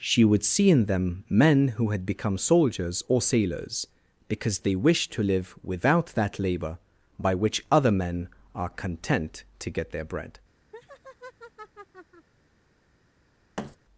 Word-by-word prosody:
She 115 -3 +5
would 105 -2 +4
see 190 - +5
in 130 - +5
them 95 0 -3
men 140 -2 +6
who 115 -3 0
had 95 -3 -4
become 100 0 -3
soldiers 100 - +2
or 125 -1 +2
sailors 105 -9 -1 0.4
because 100 -4 -3
they 100 0 -1
wished 160 - +2
to - - -4
live 95 -3 -1
without 135 - +1
that 105 -3 -2
labour 90 -3 -4 0.4
by 95 -2 0
which 110 +3 -1
other 145 -6 +5
men 90 -2 -3 0.3
are - - -5
content 80 -2 -5 0.2
to - - -8
get - - -6
their - - -7
bread. - - -11
100 Hz, 130 wpm, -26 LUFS, 90-120 Hz, 0.4 s, men